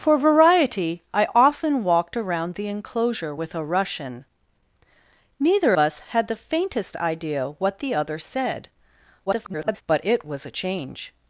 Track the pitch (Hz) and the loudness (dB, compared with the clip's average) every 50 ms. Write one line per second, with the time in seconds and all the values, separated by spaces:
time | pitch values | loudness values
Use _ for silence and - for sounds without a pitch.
0 | - 311 302 269 269 311 302 311 320 330 359 359 294 247 - 202 175 160 170 175 | 4 4 2 4 4 4 6 8 8 8 6 6 2 2 0 -2 -2 -4 -4 -6
1 | _ _ - 202 214 - - 233 254 285 285 - - 302 285 262 208 180 170 170 | _ _ 0 0 0 4 4 6 6 6 4 0 -2 0 0 0 2 2 2 2
2 | 170 _ - 240 220 185 175 165 165 175 175 - 208 208 202 208 208 - - 233 | 2 _ -6 -6 -4 -2 -2 -2 -2 -4 -4 -6 -6 -6 -6 -8 -8 -6 -2 -2
3 | 233 240 233 - 170 151 143 147 165 160 - 170 156 147 170 185 196 - - - | 0 0 -2 -4 -6 -6 -6 -6 -8 -6 -6 -6 -4 -2 0 -2 -2 -2 -6 -8
4 | 147 131 123 120 147 _ _ _ _ _ _ _ _ _ _ _ _ _ _ _ | -8 -10 -10 -12 -16 _ _ _ _ _ _ _ _ _ _ _ _ _ _ _
5 | _ _ _ _ _ _ _ _ 277 320 392 403 359 254 190 160 151 151 - - | _ _ _ _ _ _ _ _ 0 2 2 4 4 4 4 4 2 2 0 -6
6 | - - - 233 220 - 226 - _ _ 311 320 370 381 - 240 190 - - - | -16 -2 -2 -2 0 -2 -6 -10 _ _ -2 -2 -2 -2 -4 -6 -6 -6 -8 -4
7 | 170 165 165 165 165 156 147 139 127 139 147 _ 190 190 196 _ 285 269 226 151 | -4 -4 -4 -4 -4 -4 -4 -2 -4 -4 -4 _ -2 -4 -2 _ -6 -4 -2 -2
8 | 151 151 156 156 - - - 262 262 220 147 123 - _ _ _ _ _ _ _ | -2 -4 -6 -10 -10 -8 -6 -4 -4 -4 -4 -6 -10 _ _ _ _ _ _ _
9 | _ _ _ _ _ 190 196 226 - - 180 151 156 - 202 - _ - 160 147 | _ _ _ _ _ -4 -4 -4 -4 -8 -8 -4 -4 -4 -6 -6 _ 0 0 0
10 | - 190 233 226 - 147 147 139 - 131 - - - 185 190 180 139 127 - - | 2 0 0 0 -2 -6 -8 -8 -8 -8 -8 -6 -4 -4 -4 -4 -6 -8 -10 -14
11 | - - _ _ _ | -14 -16 _ _ _